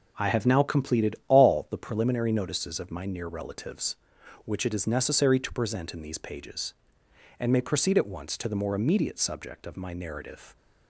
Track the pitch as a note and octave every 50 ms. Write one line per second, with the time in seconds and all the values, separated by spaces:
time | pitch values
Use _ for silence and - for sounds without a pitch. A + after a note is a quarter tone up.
0 | _ _ _ - G#2 G2+ G#2 A2 G2+ A#2+ B2+ C3+ C#3+ - - C#3+ C3 - B2 A#2
1 | G#2+ G#2+ - - _ _ C3 C3+ C3+ G#2 D#2 D2+ - _ G#2+ F#2+ - - A2+ G#2
2 | A#2 B2 B2+ A#2+ A#2 A2+ A2 G#2+ F#2+ E2+ E2+ - - D2 - - F2+ E2+ E2+ F2
3 | F#2 G2 F#2 F2 F2 E2+ E2+ D#2+ C#2+ C#2+ D2 - - - - - - - - _
4 | _ _ _ _ - - - - _ - G#2+ - - A#2+ G#2+ G#2 - A2+ A2+ B2+
5 | - - D3 - D3 C3+ C3 C3 C3 - - - A#2+ G2 A2 F#2+ E2 - - E2+
6 | D#2 D#2 D#2 - - - D#2 C#2+ C#2+ - - - - - _ _ _ _ _ _
7 | _ _ _ _ - - - _ B2 A#2+ B2+ B2+ B2 - D3 C#3 - F#3+ G3 F#3+
8 | - G2 F#2+ D2+ C#2+ C#2+ - - - G#2+ G#2 G2+ G2+ G2+ G2+ G2 A2 C3+ F#3+ G#3
9 | D#3 - - - - - D#2 D2+ - - - _ - F2 D#2+ F#2 F#2 F#2 F2 F2+
10 | F2 E2 D2 D2 - - - - - - - _ _ _ _ _ _